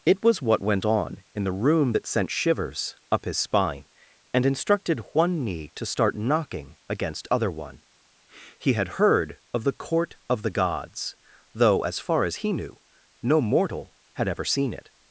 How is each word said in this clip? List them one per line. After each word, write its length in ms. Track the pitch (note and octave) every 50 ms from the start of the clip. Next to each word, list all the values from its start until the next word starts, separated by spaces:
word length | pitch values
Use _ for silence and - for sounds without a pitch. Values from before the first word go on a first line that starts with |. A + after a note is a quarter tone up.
| _
It 200 | F3+ F#3+ F#3+ -
was 180 | A#3 A3 -
what 200 | C3+ A2+ A2 -
went 220 | - G#2 G#2 G2 -
on 400 | G#2+ A2 G#2+ E2 - - F2 _ _ _
in 80 | G#2 G2
the 80 | F#2+
room 420 | F#2 F#2+ A2 C#3+ E3 E3 C#3+ B2+
that 160 | A2 G#2+ -
sent 240 | - - A2 G2 -
shivers 640 | - - - E3 E3 A2 F2 C#2 - - - - - _ _ _
up 140 | A2 G#2+ -
his 120 | F#2 E2
spine, 480 | - - - - G2+ F#2+ E2+ C#2+ C#2 C2+ _ _ _ - _ _ _ _ _
and 120 | - B2 B2
instructed 580 | C3+ C#3 - - - G3+ G3 _ - D#3 A#2+ G#2+ -
one 320 | - D3+ E3 F3+ F3+ D#3+
knee 300 | B2+ G#2+ F2+ D#2+ D2+ D2 _
to 100 | - -
start 320 | - - - B2 G#2+ -
knocking 600 | G#2 G#2+ B2 D3 E3 D3+ _ - D#2+ C#2 C#2 D#2 _ _ -
against 380 | G#2 - G2 E2 - - - -
other 200 | A#2+ B2 A2+ G2
one. 320 | E2 D#2 D2+ C#2+ C2+ - _ _ _ _ _ _ _ _ _ _ - - - - - _
He 140 | - C#3+ A#2
had 240 | A2 F#2+ F2 - -
heard 400 | G3+ G3+ D3 F#2+ E2 D2 C#2+ _ _ _
of 120 | - A#2 A2+
the 80 | C#3
Court 440 | C3+ _ - - E3 E3 E3+ - - _ _ -
of 140 | B2+ A2
the 80 | G#2 A2
Gods, 680 | F2+ G#2+ F#2+ F2 E2 D2+ - - _ - - - - _ _ _ - - _ _ _
though 280 | A2 A#2+ A2 G2 F2 -
as 140 | F2+ -
far 280 | - - - E3 D3 G2+
as 120 | F2 -
he 160 | - - G#3 G3
knew 260 | A#2 E2 C#2 - _ _ _ _ _ _ _ _ _ -
no 180 | A#2+ D3+ D#3+
mortal 540 | B2 G#2 A#2+ D#3+ G3 E3 G2 D2+ C#2 - _ _ _ _ _
had 140 | - A#2
ever 180 | G2 F2 - -
seen 260 | - - C#3 C#3 B2
it. 200 | F#2 - - - _ _ _ _